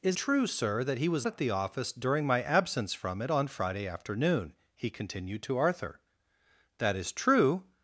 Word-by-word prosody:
Is 185 -1 +1
true, 275 +5 +2
sir, 115 - 0
that 135 -2 -2
he 165 - +1
was 170 +7 0
at 225 -1 -2
the 140 - 0
office 95 +6 -2
during 135 +5 0
my 125 -2 +3
absence 145 - +2
from 90 +2 -5
it 125 - -4
on 140 -3 +3
Friday 100 -7 -4
afternoon?" 105 - -1 0.2
he - - -4
continued 95 +3 -8
to 130 +4 -2
Arthur. 175 +5 0 0.8
"That 100 -2 +1
is 95 0 -4
true." 185 - +4
130 Hz, 185 wpm, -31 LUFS, 100-165 Hz, 0.8 s, true